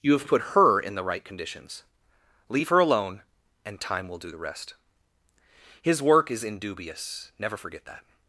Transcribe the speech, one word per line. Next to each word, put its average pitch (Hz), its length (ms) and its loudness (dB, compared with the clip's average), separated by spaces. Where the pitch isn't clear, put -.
You 143 120 4
have 139 140 0
put 127 140 2
her 135 260 6
in 101 160 -8
the 92 80 -4
right 92 220 -4
conditions. - 600 -14
Leave 147 220 -2
her 175 80 6
alone 107 440 2
and 104 140 -14
Time 92 280 -4
will 87 100 -10
do 85 140 -12
the 80 80 -14
rest. - 380 -12
His 160 200 0
work 156 280 6
is 113 140 -4
indubious; 101 960 -10
never 107 200 -6
forget - 300 -14
that. - 180 -18